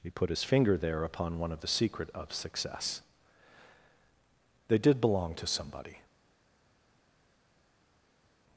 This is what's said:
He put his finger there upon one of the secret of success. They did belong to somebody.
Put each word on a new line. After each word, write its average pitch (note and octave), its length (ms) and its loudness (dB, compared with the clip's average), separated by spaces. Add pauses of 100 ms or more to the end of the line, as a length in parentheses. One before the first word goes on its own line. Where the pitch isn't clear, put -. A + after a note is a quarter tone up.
He G#2+ 60 -10
put F#2 200 -2
his E2+ 140 -2
finger A#2+ 340 6
there D#2+ 260 -2
upon E2 340 -4
one E2 140 -4
of D#2 100 -8
the - 80 -8
secret - 460 -2
of F2 200 -12
success. - 680 -8 (1700)
They A2+ 100 6
did C3+ 220 6
belong F#2+ 360 2
to - 100 -8
somebody. - 540 -8 (2500)